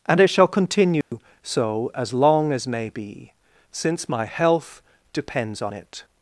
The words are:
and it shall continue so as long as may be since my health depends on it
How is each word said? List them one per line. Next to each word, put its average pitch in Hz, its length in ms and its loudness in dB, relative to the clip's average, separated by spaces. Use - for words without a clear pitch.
and 165 120 4
it 190 100 8
shall 185 180 6
continue 175 720 0
so 113 540 -4
as 120 160 -4
long 151 400 4
as 127 160 -4
may 113 220 -6
be 104 420 -14
since - 380 -4
my 113 160 -2
health 165 560 0
depends 113 480 -6
on 104 120 -6
it - 320 -16